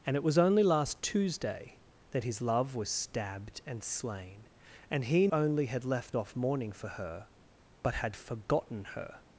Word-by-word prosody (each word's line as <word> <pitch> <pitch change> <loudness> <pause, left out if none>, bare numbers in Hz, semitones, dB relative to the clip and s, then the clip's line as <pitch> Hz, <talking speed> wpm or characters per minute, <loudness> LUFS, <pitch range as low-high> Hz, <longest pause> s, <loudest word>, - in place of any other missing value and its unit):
And 135 - +1
it 140 - 0
was 155 0 +3
only 190 +5 +8
last 155 -7 +3
Tuesday 195 -5 -1 0.3
that 130 -3 -1
his 120 -2 -4
love 120 +3 +1
was 105 -3 -2
stabbed 100 -2 -4
and 120 -7 -8
slain, 105 -1 -6 0.4
and 145 -4 0
he 170 +10 +6
only 150 -2 +3
had 125 +1 -4
left 130 -1 -2
off 115 -2 -3
mourning 125 -3 -1
for 100 - -10
her, - - -9 0.5
but - - +1
had - - -3
forgotten 110 -1 -3
her! - - -10
125 Hz, 165 wpm, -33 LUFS, 110-150 Hz, 0.5 s, only